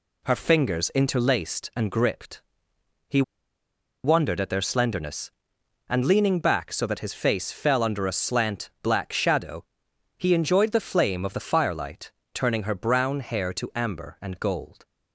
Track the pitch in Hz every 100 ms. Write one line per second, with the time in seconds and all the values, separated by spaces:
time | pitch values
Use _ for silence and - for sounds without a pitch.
0 | _ _ - 127 - 165 123 82 - 135
1 | 135 127 120 120 82 - - - 107 113
2 | 117 - - - _ _ _ _ _ _
3 | _ 139 135 _ _ _ _ _ _ _
4 | 131 165 139 87 98 95 - 127 120 104
5 | 76 - - _ _ _ _ _ - 127
6 | 131 208 202 180 160 101 - - 107 107
7 | 104 - 143 98 - - 147 135 113 104
8 | 95 - - 123 110 101 - _ 117 110
9 | - - 170 147 82 80 _ _ _ _
10 | _ _ 180 170 156 185 220 220 - 185
11 | 117 90 95 110 - 160 127 80 73 80
12 | - _ _ - 127 113 104 98 113 127
13 | 131 143 123 110 92 92 117 120 117 87
14 | 76 - 98 90 104 87 69 - - _
15 | _